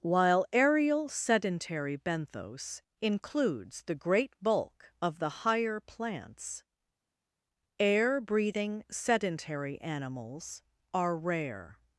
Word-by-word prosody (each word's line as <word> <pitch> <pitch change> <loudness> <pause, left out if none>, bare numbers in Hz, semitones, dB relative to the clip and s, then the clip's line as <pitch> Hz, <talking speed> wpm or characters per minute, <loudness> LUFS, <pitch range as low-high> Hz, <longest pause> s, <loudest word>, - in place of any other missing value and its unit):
While 180 +1 +5
aerial 295 +3 +5
sedentary 175 - 0
benthos 140 - -6 0.2
includes 220 +5 -1
the 170 - -3
great 190 - +2
bulk 220 0 0
of 175 -1 -2
the 155 +5 -4
higher 225 -1 +2
plants, 230 +2 -8 1.2
air 220 +7 +4
breathing 210 0 0
sedentary 160 - -1
animals 135 -2 -8 0.3
are 175 -2 +1
rare. 150 - -4
185 Hz, 90 wpm, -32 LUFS, 155-220 Hz, 1.2 s, While